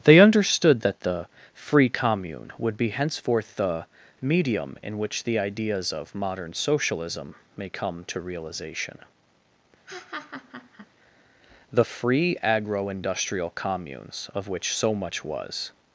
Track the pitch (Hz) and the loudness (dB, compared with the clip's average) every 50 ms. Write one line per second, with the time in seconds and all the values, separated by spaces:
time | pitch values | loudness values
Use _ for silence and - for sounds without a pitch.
0 | - - 156 170 202 220 214 214 196 - - - - 165 139 110 - 101 - _ | 10 12 12 12 12 10 8 6 2 2 0 4 6 6 6 6 2 -2 -2 _
1 | - 90 90 85 87 - _ - - - _ - - - - 147 135 120 - - | -2 -2 -2 -2 -6 -10 _ -20 -20 -20 _ -20 -4 4 6 6 6 6 2 0
2 | 123 117 110 101 92 85 76 62 57 - - - 113 117 104 107 117 110 104 - | 0 0 0 0 -4 -8 -10 -10 -14 -16 -10 -4 -4 -4 0 0 -2 -2 -2 -2
3 | 143 160 - - - - 120 113 104 - - - 104 92 82 82 - _ _ - | -4 -4 -4 -4 -2 0 0 0 0 -4 -4 -2 -2 -2 -2 -4 -6 _ _ -20
4 | - - _ _ 127 135 160 180 165 135 110 87 73 67 - - - - 107 104 | -20 -20 _ _ -2 0 0 2 2 0 0 -2 -2 -6 -12 -12 -10 -8 -6 -4
5 | 107 107 - - - 120 113 110 98 104 101 110 110 107 104 95 90 - 80 78 | -6 -4 -6 -6 -4 -2 -2 0 -2 -2 -4 -4 -2 -2 -2 -2 -4 -4 -6 -6
6 | 73 - - 101 98 95 95 92 87 82 80 - - 143 151 143 - - 104 80 | -10 -10 -8 -6 -6 -4 -6 -6 -10 -10 -8 -6 -2 0 0 0 0 -2 -2 -4
7 | 82 85 - - 69 73 - - _ _ _ - 101 92 - - 107 95 85 85 | -6 -8 -8 -10 -10 -14 -16 -20 _ _ _ -10 -10 -10 -8 -6 -6 -6 -6 -8
8 | 87 - - 92 85 90 87 85 80 78 73 - 90 80 80 - - - - - | -12 -8 -8 -8 -8 -8 -8 -8 -8 -10 -10 -10 -10 -10 -8 -8 -10 -10 -10 -18
9 | - - _ _ _ _ _ _ _ _ _ _ _ _ _ _ _ - 381 359 | -20 -20 _ _ _ _ _ _ _ _ _ _ _ _ _ _ _ -16 -16 -16
10 | - - - 302 294 - 285 262 - - - 247 - - _ - 208 _ _ _ | -14 -14 -14 -14 -14 -14 -16 -16 -16 -16 -20 -20 -20 -20 _ -20 -20 _ _ _
11 | _ _ _ _ _ _ _ _ - _ - - - _ - 120 113 - - - | _ _ _ _ _ _ _ _ -20 _ -20 -20 -20 _ 4 4 4 4 0 -2
12 | - 120 127 147 175 180 - - - 107 113 110 104 104 104 101 101 101 98 95 | 2 2 4 4 4 2 0 0 2 2 2 2 0 -2 -2 -2 -2 -4 -4 -4
13 | 92 98 92 - - - 107 92 85 82 _ - - 98 95 92 87 73 65 60 | -4 -4 -2 -2 -4 -4 -2 -4 -4 -4 _ -6 -4 -2 -4 -4 -6 -10 -12 -14
14 | 52 - - - - - - 101 95 101 95 85 - - - - - 110 107 101 | -14 -14 -14 -14 -14 -8 -8 -8 -6 -4 -6 -6 -4 -4 -2 0 0 0 0 -2
15 | 92 85 - - - 78 76 60 50 - - - - - _ _ _ _ | -4 -6 -6 -8 -6 -6 -6 -6 -6 -8 -8 -10 -10 -10 _ _ _ _